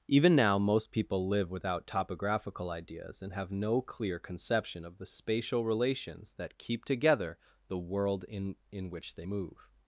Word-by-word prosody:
Even 165 Hz, +5 st, +9 dB
now 110 Hz, -8 st, +7 dB
most 105 Hz, +2 st, +3 dB
people 95 Hz, -4 st, 0 dB
live 100 Hz, -3 st, +2 dB
without 90 Hz, -2 st, -3 dB
topographical 100 Hz, -3 st, -2 dB
ideas 85 Hz, +2 st, -9 dB
and 95 Hz, 0 st, -9 dB
have 95 Hz, -1 st, -5 dB
no 105 Hz, +5 st, +1 dB
clear 100 Hz, -8 st, -4 dB
conception 90 Hz, -1 st, -2 dB
of 85 Hz, +1 st, -14 dB
the 95 Hz, -, -11 dB
spatial 115 Hz, +4 st, -1 dB
relations 120 Hz, +4 st, -1 dB
that -, -, -9 dB
keep 115 Hz, 0 st, -4 dB
together 135 Hz, -, +3 dB, 0.3 s
the 95 Hz, -, -4 dB
world 100 Hz, +1 st, -1 dB
in 95 Hz, -2 st, -6 dB, 0.2 s
in 95 Hz, -2 st, -7 dB
which 85 Hz, -2 st, -9 dB
they 85 Hz, -, -10 dB
move. 95 Hz, +1 st, -7 dB
100 Hz, 165 wpm, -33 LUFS, 90-110 Hz, 0.3 s, Even